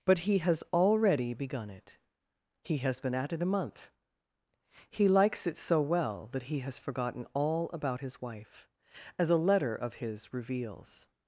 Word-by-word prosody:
But 190 -1 +6
he 195 +3 +2
has 170 -2 +1
already 180 - +4
begun 130 -3 -6
it. 95 -2 -17 0.7
He 155 - -1
has 130 -2 -1
been 130 -1 -2
at 135 +5 -2
it 165 - -3
a 180 +2 +1
month. 200 -1 -3 1.0
He 205 -2 +3
likes 195 +2 +5
it 170 -2 -2
so 165 -3 +2
well 145 -9 -1
that 135 -1 -4
he 145 +3 -3
has 135 0 -6
forgotten 125 -2 -5
all 160 +4 0
about 140 -6 -4
his 135 -1 -9
wife, 110 -3 -12 0.5
as 175 -2 +2
a 170 - +6
letter 165 - +3
of 120 -1 -6
his 110 -1 -8
reveals. 125 -5 -7
140 Hz, 170 wpm, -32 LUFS, 125-175 Hz, 1.0 s, But